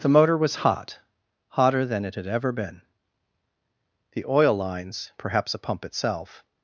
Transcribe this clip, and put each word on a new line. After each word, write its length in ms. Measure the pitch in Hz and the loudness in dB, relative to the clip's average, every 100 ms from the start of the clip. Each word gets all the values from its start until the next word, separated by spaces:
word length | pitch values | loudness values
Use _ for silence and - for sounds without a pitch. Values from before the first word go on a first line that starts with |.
The 80 | 139 | 6
motor 260 | 151 156 | 6 6
was 300 | 165 156 - | 4 0 2
hot. 320 | 120 92 - - _ _ _ _ _ | 0 0 -8 -18 _ _ _ _ _
Hotter 360 | - 131 131 | 2 2 2
than 200 | 127 107 | 0 -2
it 100 | 98 | -4
had 120 | 101 92 | -6 -6
ever 280 | 117 131 | -4 -4
been. 300 | 123 92 90 _ _ _ _ _ _ _ _ _ _ _ _ _ | -4 -8 -10 _ _ _ _ _ _ _ _ _ _ _ _ _
The 100 | 120 | -10
oil 300 | 131 139 151 | 0 2 4
lines, 580 | 101 95 90 92 101 - - | 2 -4 -8 -10 -14 -16 -10
perhaps 360 | 104 104 - | -2 -2 -2
a 40 | 104 | -8
pump 260 | - 104 | -6 -6
itself.... 600 | - - 120 87 - - _ _ | -8 -6 -4 -6 -10 -20 _ _